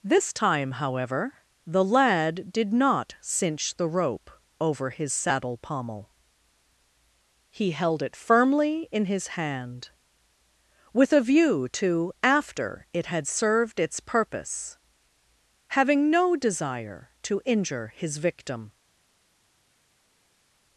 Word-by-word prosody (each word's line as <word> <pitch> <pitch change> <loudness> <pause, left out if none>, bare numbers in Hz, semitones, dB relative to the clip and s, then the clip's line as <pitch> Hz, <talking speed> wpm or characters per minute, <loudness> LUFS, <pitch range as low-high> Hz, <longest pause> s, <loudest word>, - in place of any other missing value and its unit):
This 375 - +3
time, 155 - +1
however, 130 - -3 0.3
the 190 +3 +3
lad 190 -6 +3
did 225 +1 -1
not 260 +1 +2
cinch 155 -7 -1
the 175 - -1
rope 175 +2 -3 0.3
over 150 -4 -1
his 135 +1 -5
saddle 125 -3 -1
pommel. 115 -7 -9 1.4
He 200 -4 -2
held 165 -1 -1
it 135 - -5
firmly 295 +7 +3
in 215 -1 0
his 195 -2 -4
hand, 125 - -7 1.0
with 270 +6 +4
a 295 - +8
view 265 - +4
to 175 -2 0
after 295 - +1
it 170 -1 -3
had 160 -4 -3
served 225 +3 +1
its 160 - -1
purpose, 225 -2 -3 0.9
having 285 +2 +4
no 350 +2 +4
desire 130 - -4
to 200 -1 -3
injure 155 - -1
his 155 -4 -5
victim. 140 -9 -5
180 Hz, 110 wpm, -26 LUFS, -, 1.4 s, a